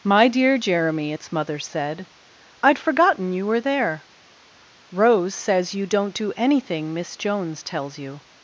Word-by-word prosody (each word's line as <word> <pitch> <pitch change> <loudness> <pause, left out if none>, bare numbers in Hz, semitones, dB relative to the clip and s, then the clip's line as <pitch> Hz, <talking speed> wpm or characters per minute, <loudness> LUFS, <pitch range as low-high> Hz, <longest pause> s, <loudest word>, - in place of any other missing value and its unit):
"My 205 +3 +7
dear 260 +1 +3
Jeremy," 160 -8 -1
its 155 - -10
mother 155 -2 -4
said, 155 +4 -6 0.6
"I'd 275 +1 +6
forgotten 320 - +2
you 185 +2 -3
were 225 +2 +1
there. 235 - -1 0.8
Rose 195 -1 +3
says 185 -3 -1
you 195 0 -4
don't 200 0 -1
do 215 -1 -3
anything 200 - 0
Miss 170 +1 -7
Jones 190 -7 -4
tells 140 +2 -7
you." 140 0 -12
190 Hz, 150 wpm, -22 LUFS, 160-230 Hz, 0.8 s, My